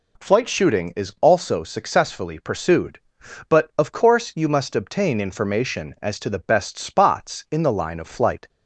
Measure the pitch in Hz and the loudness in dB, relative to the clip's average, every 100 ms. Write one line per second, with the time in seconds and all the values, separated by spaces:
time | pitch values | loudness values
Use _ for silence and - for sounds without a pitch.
0 | _ _ - 202 262 - 185 104 85 101 | _ _ 2 2 2 0 2 2 -4 -6
1 | 95 _ 147 175 - 92 80 - - 185 | -8 _ 4 4 2 -4 -4 -10 -2 0
2 | 156 - 90 80 - 104 - 165 78 - | 0 -6 -10 -8 -8 -4 2 2 0 -12
3 | _ _ - - - 156 - - 151 - | _ _ -20 -20 2 2 2 -2 -2 4
4 | 233 233 233 - 156 147 131 120 101 - | 4 4 0 -4 0 0 0 -4 -4 -2
5 | 196 110 98 - 101 104 131 - 76 - | 0 0 -4 -4 -2 -2 -2 -6 -10 -8
6 | 104 104 120 98 - 110 - - - - | -8 -6 -6 -6 0 0 0 -12 -2 4
7 | 190 67 - - - 156 156 101 80 85 | 4 2 -8 -16 -6 -2 0 -2 -4 -8
8 | 80 - 113 78 - _ | -12 0 0 0 -12 _